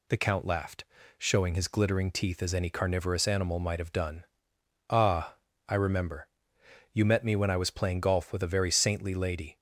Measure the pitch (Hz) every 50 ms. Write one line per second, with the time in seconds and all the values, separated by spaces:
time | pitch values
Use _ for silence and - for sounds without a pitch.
0 | _ _ 135 - - 107 98 92 - 90 85 82 76 - - - - _ _ -
1 | - - _ _ - - - 104 92 90 85 95 87 - - 107 104 95 98 95
2 | 95 92 - - - 95 87 - 92 87 92 90 90 85 - - 95 92 90 90
3 | 85 92 90 85 - 107 101 98 92 90 85 87 87 87 85 85 85 82 - 92
4 | 85 76 76 85 - _ _ _ _ _ _ _ _ _ _ _ _ - 117 117
5 | 110 101 90 82 80 - - _ _ _ _ _ _ - 101 101 98 95 95 92
6 | 90 85 76 73 - _ _ _ _ _ _ _ _ - - - _ _ _ 110
7 | 107 104 113 113 - 113 107 98 101 98 92 90 92 - _ - 107 95 90 90
8 | 87 95 95 90 82 - - 95 95 85 92 95 92 87 - - - 107 104 -
9 | 95 98 92 92 92 92 90 82 80 78 - _